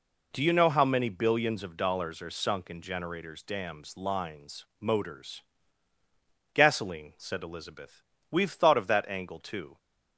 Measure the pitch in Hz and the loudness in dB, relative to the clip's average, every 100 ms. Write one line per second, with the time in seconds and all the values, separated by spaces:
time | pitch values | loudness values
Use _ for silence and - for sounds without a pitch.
0 | _ _ _ - 151 170 170 147 135 131 | _ _ _ 0 2 6 6 6 4 4
1 | 120 90 113 117 113 107 95 82 95 92 | 0 2 2 2 0 -2 -6 -2 0 0
2 | 82 80 85 - 120 98 87 85 85 90 | -4 -6 -10 -4 -2 -2 -4 -14 -8 -8
3 | 85 85 82 78 - 101 87 80 90 95 | -6 -8 -12 -16 -8 -8 -6 -10 -16 -8
4 | 95 95 85 76 71 - - _ 107 107 | -4 -4 -4 -10 -16 -18 -18 _ 0 0
5 | 87 69 - - _ _ _ _ _ _ | -2 -10 -16 -18 _ _ _ _ _ _
6 | _ _ _ _ _ - 151 - 98 80 | _ _ _ _ _ 4 6 4 -6 -8
7 | 76 _ - 95 85 82 78 73 71 _ | -12 _ -8 -8 -6 -12 -12 -16 -20 _
8 | _ _ _ 160 196 - 165 135 95 104 | _ _ _ -2 -2 4 6 6 4 2
9 | - 95 90 82 - 104 71 - _ _ | 2 -8 -8 -12 -10 -10 -10 -18 _ _
10 | _ | _